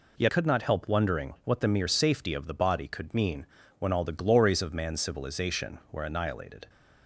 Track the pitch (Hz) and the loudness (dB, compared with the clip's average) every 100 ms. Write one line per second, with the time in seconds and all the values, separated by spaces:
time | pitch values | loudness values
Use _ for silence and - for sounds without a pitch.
0 | _ - 113 - 160 123 - 101 - 104 | _ 0 2 2 2 0 2 0 2 2
1 | 104 82 69 - - 120 110 104 90 - | 4 2 -4 -8 -2 0 2 2 0 2
2 | 156 139 90 71 73 82 92 85 69 - | 2 0 -2 -6 -6 -2 0 0 -4 -10
3 | 80 117 98 73 - - - _ 95 90 | -4 0 0 -2 -12 -20 -20 _ 0 0
4 | 85 78 92 120 107 90 87 82 80 82 | 0 -2 4 6 6 4 -2 -4 -4 -4
5 | - 73 67 73 90 82 - - _ 78 | -6 -6 -8 -4 -4 -4 -8 -12 _ -8
6 | 76 82 82 60 50 50 - _ _ _ | -6 -4 -4 -6 -14 -18 -20 _ _ _